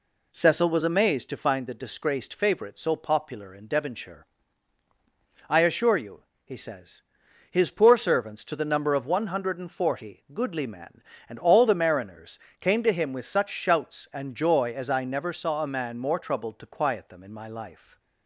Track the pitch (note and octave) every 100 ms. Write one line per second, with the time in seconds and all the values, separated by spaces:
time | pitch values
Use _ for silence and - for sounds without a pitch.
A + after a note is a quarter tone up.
0 | _ _ _ - E3 D3+ F3 E3 E3 F3
1 | G#3+ C3+ - C3+ D3 C3+ B2+ - B2 -
2 | D#3 C#3 - - G#3 F3+ G2+ - D#3+ D#3+
3 | - D3+ - A2 G2 G2 G#2+ D3 C#3+ A2+
4 | - D#2 _ _ _ _ _ _ _ _
5 | _ _ _ _ - D#3 E3+ - A#3 F#3
6 | G#2 F2+ _ _ _ B2+ - F#2+ F2+ -
7 | _ _ _ _ _ F3+ F3 - A3 A#3+
8 | F3 C#3 A2 G#2+ - C#3 D3+ D3+ D3 C#3+
9 | B2 F#3 G#3+ F#3+ F#3+ F3 F3 - F3 A#2+
10 | A2 F#2+ _ C#3+ A#3+ D#3+ B2+ F#2 E2+ -
11 | _ - - A#2+ E3+ G3+ A#3+ F3+ E3 D3
12 | G2+ E2 E2 - - _ F#3 A3 A3+ E3+
13 | D3 C3 - G3 G3+ - - E3 A#2+ -
14 | - C#3 C#3 A#2+ D#3+ D#3 A#2+ A#2+ B2+ C3
15 | C3 C#3 F3 D#3+ E3+ D3+ D3 C3+ A#2+ A#2+
16 | C3+ E3+ - C3 A2+ - - - D3 A2
17 | - F2+ F#2+ G#2+ A2 A2+ G#2 - - -
18 | _ _